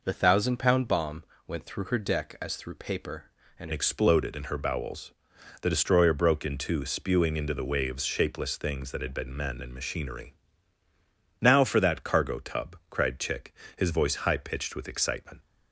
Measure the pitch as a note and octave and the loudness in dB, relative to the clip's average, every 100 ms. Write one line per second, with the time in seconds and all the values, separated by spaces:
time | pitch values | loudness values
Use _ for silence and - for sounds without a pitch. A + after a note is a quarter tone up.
0 | - - F2+ G2+ A2 B2 B2+ C3 A#2+ F2+ | -4 2 4 4 2 2 2 2 2 0
1 | D2+ D#2 - _ - E2 - - F#2+ A#2+ | 0 -6 -12 _ -8 -8 -6 -8 -2 -2
2 | G2+ E2+ - - - - - F2 - F#2 | 0 -2 -2 -10 -8 -8 -10 -10 -6 -6
3 | - D#2 - _ _ - E2+ D#2 - - | -6 -12 -12 _ _ -14 -8 -2 -2 2
4 | G#2+ D#2+ A#1+ D#2 C#2 D2 C#2 B1+ A1+ - | 6 6 2 -6 -6 -4 -2 -2 -4 -8
5 | - _ _ _ - - F2 E2 - F2+ | -12 _ _ _ -20 -4 -2 0 4 6
6 | F2 D2+ E2+ D#2 D2 C2+ - D2+ C2+ - | 6 6 4 4 -2 -4 -2 -2 -2 -6
7 | - F2+ E2 D#2 D2 C#2 C2 C#2+ C2 C2 | 2 2 4 0 -2 -4 -2 -2 -2 -4
8 | - - D#2+ - C#2 - D2+ C2+ C2+ C2+ | -4 0 0 0 -6 -4 -4 -4 -6 -6
9 | C2 B1+ B1+ C2 C#2 B1 B1 B1+ - E2+ | -6 -6 -6 -4 -4 -6 -10 -8 -6 -6
10 | C2+ A#1 A1+ _ _ _ _ _ _ _ | -6 -8 -14 _ _ _ _ _ _ _
11 | _ _ _ _ A#2+ C#3 C3 A2+ F2+ D#2 | _ _ _ _ 6 6 6 4 4 0
12 | - E2 C2 A#1+ - A1+ A1 - _ - | 2 2 2 -6 -4 -6 -6 -14 _ -2
13 | C2+ C2 - C#2 - _ - - F2+ D#2+ | -2 -2 -6 -6 -8 _ -20 -2 0 2
14 | D2 - F2 D2 - C#2 - - - - | 2 2 0 0 -2 -6 -6 -8 -8 -4
15 | - A#1+ - B1 _ _ _ | -2 -4 -10 -20 _ _ _